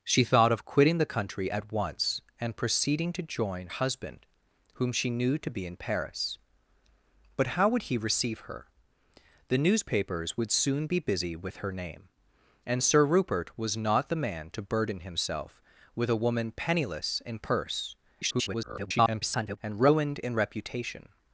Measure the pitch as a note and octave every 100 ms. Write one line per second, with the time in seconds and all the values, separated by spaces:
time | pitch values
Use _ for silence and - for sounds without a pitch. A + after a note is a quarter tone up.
0 | - - A#2+ B2 A2+ A2+ - - D3 E3+
1 | D3+ A#2 G2+ - F#2+ G#2 G#2+ G#2+ F2+ D2
2 | - - _ _ A#2+ - A#2+ - - D3+
3 | E3+ F3 E3 - G#2 F2+ F2+ - C3 -
4 | D#2 B1 _ _ _ _ _ - B2 A#2
5 | B2 A#2+ B2 D3+ - A2 F2 F2+ - G2+
6 | D2 - - - _ _ _ _ _ _
7 | _ _ _ - B2 E3+ G3+ A#3+ - A#2+
8 | G#2+ - A#2+ A2 - A#1 - _ _ _
9 | _ - _ _ _ B2+ D#3 G#3+ - A2+
10 | G2 F2 E2 - A2+ - C#3 C#3 D#3 F3
11 | C3 F#2 F2 E2 F#2 - G2 F#2 F2 D#2+
12 | - _ _ _ _ _ - B2 - D3+
13 | D3 F3+ F#3+ F2+ E2 - A2 G#2+ A2 A2
14 | - E3 B2 E2 D#2+ - G2 A2 A2 F#2+
15 | F2+ E2 - D#2 - _ _ _ - -
16 | A#2+ A2+ A#2 A#2 A2+ - - E3+ A#2+ D#2
17 | - - - A2+ - A2 - - - -
18 | _ _ - - - A2+ A2 - G2+ -
19 | A2+ A2 - A#2+ A2 G#2 A2 G#2 C3 D#3
20 | D3 C#3+ B2 A2+ G#2 A2+ - B2+ A#2 G2+
21 | - _ _